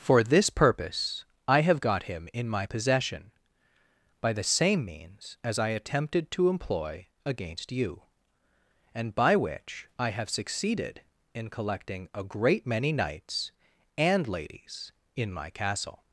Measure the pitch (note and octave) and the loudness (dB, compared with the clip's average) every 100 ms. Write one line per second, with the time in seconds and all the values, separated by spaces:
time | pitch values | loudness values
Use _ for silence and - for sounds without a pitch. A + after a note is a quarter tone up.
0 | - B2+ A2+ D#3+ G#3 - C#3+ - D#2+ - | 8 6 8 6 4 6 6 6 -6 -6
1 | - - - _ - C#3 E3 D3+ A#2 G2 | -6 -8 -14 _ 2 4 4 2 2 -2
2 | - F2 E2+ A#2+ A#2 G#2 G2 A#2 A#2+ C3 | -4 -10 -8 -6 -4 -4 -4 -2 2 2
3 | - E2 F#2 _ _ _ _ _ _ _ | 0 -8 -14 _ _ _ _ _ _ _
4 | _ _ A2+ G#2 F#2+ - F3 G3+ G2+ D#2 | _ _ 0 0 0 2 4 2 -2 -10
5 | E2 G2 - - A#2+ A2+ A2 A2 - C#3+ | -16 -18 -20 -6 -4 0 0 -2 -2 -2
6 | D3+ F3 E3 - F3+ F#3 - F2+ D2+ D#2 | 0 -2 -2 2 2 2 -2 -4 -2 -8
7 | - _ C#3+ A#2 F2 - - B2+ A2+ - | -16 _ -6 -6 -8 -10 -8 -4 -4 -4
8 | _ _ _ _ _ _ _ _ _ A#2 | _ _ _ _ _ _ _ _ _ -8
9 | A#2 G2+ C3 G3+ F#2+ C#2+ - - - - | -4 2 4 4 2 -4 -12 -16 -16 -4
10 | A#2+ G#2 G#2+ - G#2 - G3+ G#3+ - - | -4 -4 -4 -6 -4 -4 -2 -2 -4 -10
11 | _ _ _ A#2 A2+ - G#2 F#2+ - F#2 | _ _ _ -12 -10 -4 -4 -4 -6 -10
12 | F#2 G#2 G2 G#2 A#2+ F3 B2+ A2+ C#3+ D3 | -8 -10 -8 2 4 4 0 0 0 0
13 | E2 D2+ - - - _ _ _ _ - | -2 -4 -8 -6 -6 _ _ _ _ 0
14 | D#3+ G3 B2+ F2+ D2 - - - - _ | 2 2 0 -4 -6 -14 -16 -16 -16 _
15 | _ - G#2+ F2+ D#2 - G2+ G2+ - - | _ -6 -4 -4 -8 -4 -2 -2 -6 -12
16 | _ | _